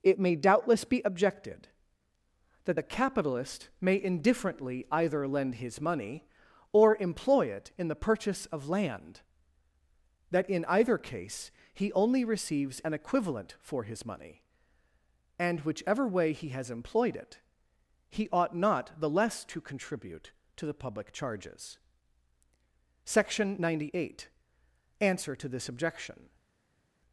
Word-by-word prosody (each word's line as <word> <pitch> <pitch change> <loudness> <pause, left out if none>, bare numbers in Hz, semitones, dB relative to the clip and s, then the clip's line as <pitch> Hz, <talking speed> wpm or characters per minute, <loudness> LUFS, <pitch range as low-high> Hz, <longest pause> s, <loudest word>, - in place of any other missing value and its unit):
It 190 +1 +6
may 180 -3 +4
doubtless 205 +7 +6
be 255 -1 +1
objected, 200 0 -1 1.0
that 180 -4 0
the 160 - -1
capitalist 145 - -1
may 190 +1 +4
indifferently 180 - 0
either 155 -2 +1
lend 135 -2 -1
his 120 +1 -9
money, 155 -2 -3 0.5
or 215 +1 +9
employ 215 - +3
it 100 - -10
in 175 -3 -3
the 150 - -2
purchase 215 -2 0
of 155 -2 -9
land; 185 -5 -3 1.1
that 185 +1 +2
in 175 -4 0
either 225 +7 +5
case - - -10 0.2
he 200 +1 -2
only 240 +7 +4
receives 150 - -2
an 160 -1 -4
equivalent 150 - -2
for - - -6
his - - -11
money, - - -13 1.0
and 175 -2 0
whichever 185 - 0
way 175 -7 +2
he 155 0 -9
has 130 -1 -7
employed 175 - 0
it, - - -16 0.7
he 215 -1 -4
ought 175 0 +3
not 195 -3 +1
the 155 -1 0
less 220 +5 +1
to 165 - -9
contribute 120 - -12 0.2
to - - -8
the - - -4
public - - -10
charges. - - -9 1.3
Section 210 -3 +2
ninety 160 -2 -1
eight. 165 -7 -5 0.7
Answer 185 -8 +1
to 145 - -9
this 130 -2 -6
objection. 165 +6 -6
175 Hz, 130 wpm, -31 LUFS, 150-205 Hz, 1.3 s, or